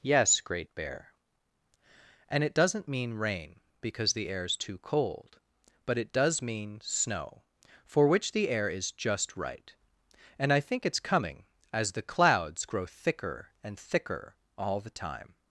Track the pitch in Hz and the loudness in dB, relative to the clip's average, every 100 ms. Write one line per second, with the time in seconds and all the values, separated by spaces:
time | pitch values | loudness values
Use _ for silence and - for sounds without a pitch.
0 | 131 143 104 - - 87 80 - 76 - | 6 6 8 4 4 -6 -4 -8 -8 -8
1 | - _ _ _ _ _ _ _ _ - | -14 _ _ _ _ _ _ _ _ -20
2 | - _ _ 147 151 - 180 214 180 131 | -20 _ _ 0 2 4 4 2 -4 -4
3 | 120 110 107 95 78 - _ _ 113 - | -2 -2 -2 -2 -6 -18 _ _ -6 -2
4 | 110 113 101 95 90 - - 95 - 151 | 0 0 -2 -4 -4 -4 -6 -10 -2 0
5 | 110 - - - _ _ _ _ - 117 | 0 -4 -14 -20 _ _ _ _ -2 -2
6 | 113 131 147 - 117 110 104 104 - - | 0 2 2 2 -4 -6 -8 -12 -6 -2
7 | - 95 69 - _ _ - - _ 151 | -2 -2 -6 -14 _ _ -20 -20 _ 4
8 | 147 185 - 220 190 117 104 92 92 - | 6 4 2 -2 0 0 -2 -2 -6 -4
9 | 113 101 - - 69 - - _ _ _ | -2 0 -2 -4 -6 -8 -18 _ _ _
10 | _ - - - 139 143 - 254 185 - | _ -20 -20 -4 2 2 2 -2 -2 -2
11 | - 180 85 - - _ _ 110 104 - | 0 0 0 -8 -20 _ _ -2 -2 -4
12 | - - 170 107 78 80 - 104 90 - | -6 4 6 6 0 -8 -4 -4 -4 -4
13 | - - 92 62 - _ 107 101 - 175 | -4 -2 -6 -8 -14 _ -12 -12 -2 -4
14 | - 71 - _ _ - 98 101 110 - | -2 -8 -8 _ _ -6 -2 -2 -6 -8
15 | 85 62 - _ _ | -8 -8 -14 _ _